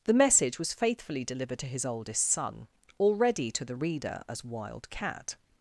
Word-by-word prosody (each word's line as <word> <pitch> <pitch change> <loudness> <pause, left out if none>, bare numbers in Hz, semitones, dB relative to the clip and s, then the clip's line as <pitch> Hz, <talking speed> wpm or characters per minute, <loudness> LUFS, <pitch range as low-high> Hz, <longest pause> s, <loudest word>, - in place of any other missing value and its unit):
The 220 - +5
message 255 - +7
was 165 -1 -2
faithfully 230 - -2
delivered 125 +1 -6
to 145 - -6
his 135 0 -4
oldest 115 -3 0
son, - - -1 0.3
already 210 - +3
to 135 - -3
the 125 0 -9
reader 155 +4 -5
as 120 +1 -9
"Wild 115 -4 -11
Cat." - - -6
135 Hz, 170 wpm, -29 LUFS, -, 0.3 s, message